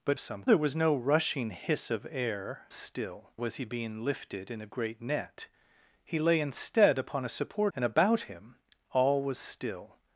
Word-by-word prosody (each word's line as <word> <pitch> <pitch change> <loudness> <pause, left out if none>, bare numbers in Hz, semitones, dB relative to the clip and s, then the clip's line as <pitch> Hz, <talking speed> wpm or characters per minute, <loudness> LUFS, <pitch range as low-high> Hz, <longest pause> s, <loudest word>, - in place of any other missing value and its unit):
But 145 -1 +1
some 100 -5 -3
there - - +7
was 150 -1 0
no 160 -1 +4
rushing 140 -2 +2
hiss 90 -3 -1
of - - -3
air, 110 -6 -4
still - - -2
was 120 0 -4
he 130 - -4
being 115 -1 -6
lifted 120 -6 -5
in 115 -2 -7
a 110 - -10
great 115 0 -5
net. 150 - -4 0.6
He 160 - -2
lay 165 0 +4
instead 150 - +4
upon 130 0 -4
a - - -3
support 210 - 0
and 125 - -4
about 180 - +4
him 115 +4 -15 0.3
all 140 +2 +3
was 135 -2 -2
still. - - -2
130 Hz, 175 wpm, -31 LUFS, 115-155 Hz, 0.6 s, there